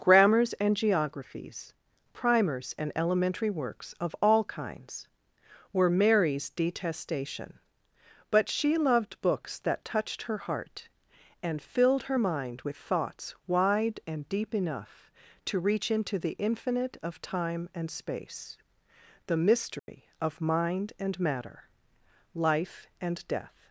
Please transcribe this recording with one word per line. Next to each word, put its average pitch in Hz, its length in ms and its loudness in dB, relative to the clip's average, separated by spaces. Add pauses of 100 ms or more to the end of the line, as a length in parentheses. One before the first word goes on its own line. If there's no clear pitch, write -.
Grammars 208 520 8
and 208 220 2
geographies, - 1000 -2 (360)
primers 208 640 0
and 151 200 -4
elementary 180 560 0
works 147 480 -6
of 170 200 -4
all 220 240 4
kinds, - 640 -10 (640)
were 185 200 4
Mary's 185 580 4
detestation; - 1080 -4 (720)
but 214 180 4
she 302 300 0
loved 247 420 2
books - 380 -2
that - 260 -2
touched - 380 -4
her 214 160 -4
heart - 500 -6 (540)
and 160 180 -2
filled 254 420 2
her 269 140 -2
mind 147 460 -2
with 143 180 -8
thoughts - 580 -4 (120)
wide 202 600 2
and 156 220 -6
deep 208 240 -4
enough 160 580 -4 (360)
to 196 120 -2
reach 208 320 0
into 214 280 -2
the 165 180 -4
infinite 240 640 -2
of - 220 -8
time 170 500 -4
and 165 160 -4
space, - 680 -8 (680)
the 165 120 0
mystery - 680 0 (160)
of 160 220 -4
mind 170 560 0
and 196 200 -4
matter, 143 520 -4 (640)
life 160 520 -2 (140)
and 175 260 -6
death. 98 300 -6 (140)